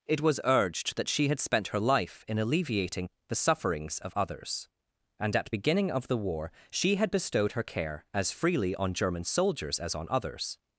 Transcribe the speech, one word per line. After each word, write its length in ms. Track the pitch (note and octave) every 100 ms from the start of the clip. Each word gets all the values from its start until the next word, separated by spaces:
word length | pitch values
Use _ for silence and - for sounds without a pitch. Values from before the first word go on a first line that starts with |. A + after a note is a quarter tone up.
| -
It 140 | D3+
was 180 | D#3 C#3
urged 540 | - C3 F#2+ - - -
that 100 | -
she 200 | - C#3+
had 120 | D3
spent 300 | - A2+ F#2+
her 100 | G#2+
life 460 | A2+ C3+ F2 - -
in 100 | A2
alleviating 680 | A2 D#3+ D#3+ G#2 F#2 - F2+ _ _
the 60 |
sufferings 640 | - - D#3 G2 D#2 D#2 -
of 140 | F#2
others, 540 | G2+ F2 D2 - - - _ _ _ _ _
and 160 | G#2
at 160 | A2 -
beginning 420 | G#2+ D3 F#3 G3
of 160 | C3 -
the 100 | A#2+
War 340 | G2+ D#2+ D#2 - -
she 260 | - F#3 G3
had 140 | G#3+
bestowed 420 | G3 - A2+ G#2
her 100 | A#2+
care 420 | - - D#2 D2+ _
as 180 | G2+ F#2
freely 440 | - E3 E3 F#2
on 180 | F#2 F#2+
German 300 | F2+ G2 F2
soldiers 560 | F2 - G3 D3+ D2 D2
as 160 | E2+
on 120 | D#2 E2+
others. 480 | C3 F2 A#1 - - _